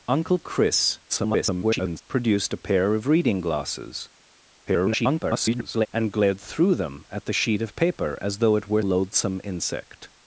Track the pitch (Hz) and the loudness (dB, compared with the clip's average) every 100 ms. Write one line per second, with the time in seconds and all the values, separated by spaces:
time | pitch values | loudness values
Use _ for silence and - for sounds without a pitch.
0 | - 139 165 90 - - 92 - - - | 0 0 2 -2 0 2 2 2 -2 -4
1 | _ - 107 104 - 90 107 107 87 82 | _ -2 0 2 0 0 0 0 -2 -4
2 | _ 131 120 101 - 104 - 95 98 107 | _ -2 2 2 0 -6 0 2 2 0
3 | 120 165 127 98 85 76 71 - 55 - | 2 2 2 0 0 -2 -4 -10 -10 -12
4 | - _ _ _ _ _ - 92 95 110 | -14 _ _ _ _ _ 0 2 2 2
5 | 120 160 90 - - 123 - 117 107 113 | 0 0 -2 0 0 -2 -4 -2 0 0
6 | 110 104 101 95 - - 190 135 80 73 | 0 2 2 2 -6 0 2 2 -2 -6
7 | - 101 - 104 - 104 110 - 170 - | -10 -8 -4 -2 0 0 -2 0 0 0
8 | 80 71 104 104 113 107 104 107 101 92 | -4 -2 -6 2 4 2 2 0 2 2
9 | 95 - 101 95 101 90 - 58 - - | 2 -2 -2 -4 -6 -6 -4 -6 -10 -20
10 | - _ | -20 _